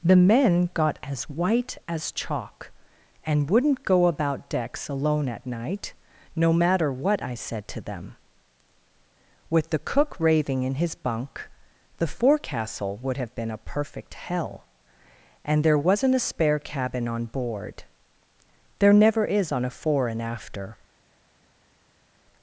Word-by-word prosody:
The 185 +2 +7
men 180 -2 +6
got 155 -2 +1
as 140 0 -6
white 220 - 0
as 165 -2 -3
chalk, - - -6 0.5
and 150 -2 0
wouldn't 255 +7 +3
go 180 -2 +5
about 145 -4 -2
decks 120 +4 -4
alone 145 0 0
at 120 - -9
night, 125 - -6 0.4
no 165 0 +4
matter 170 -2 +3
what 185 +11 0
I 125 - -5
said 110 -3 -7
to - - -8
them. - - -10 1.3
With 165 -1 +2
the 155 - 0
cook 290 - 0
raving 155 -6 +2
in 130 +1 -2
his 165 +3 -1
bunk 125 +2 -5 0.6
the 165 - +1
forecastle 120 - 0
would 130 0 -2
have 125 -4 -6
been 115 -1 -4
a 110 - -8
perfect 145 +6 -8
hell, 175 -3 -5 0.8
and 150 0 +2
there 155 -1 +5
wasn't 205 - +3
a - - +3
spare 155 -10 +1
cabin 130 -4 -4
on 115 0 -3
board. 115 -4 -6 1.0
There 200 0 +8
never 215 +1 +7
is 200 -5 0
on 125 - 0
a 125 - -1
fore 140 0 0
and 115 0 -4
after. 110 -3 -8
150 Hz, 140 wpm, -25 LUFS, 125-180 Hz, 1.3 s, There